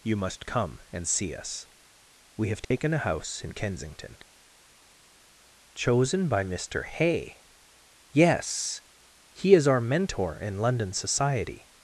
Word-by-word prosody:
You 110 -1 0
must 95 -3 -5
come - - -3
and 85 -1 -8
see - - +1
us. - - -8 0.7
We 110 - -1
have 110 - -4
taken 155 +6 0
a 155 - -1
house - - -4
in - - -9
Kensington." 90 -8 -8 1.6
"Chosen 130 +9 +2
by 100 - +2
Mister 90 -2 -5
Hay?" 165 +1 -1 0.7
"Yes! - - +3 0.5
He 195 +1 +5
is 155 -6 +9
our 130 -3 +5
mentor 115 - -1
in 100 0 -6
London 115 -5 0
Society. 140 +4 -1
115 Hz, 125 wpm, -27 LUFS, 95-145 Hz, 1.6 s, is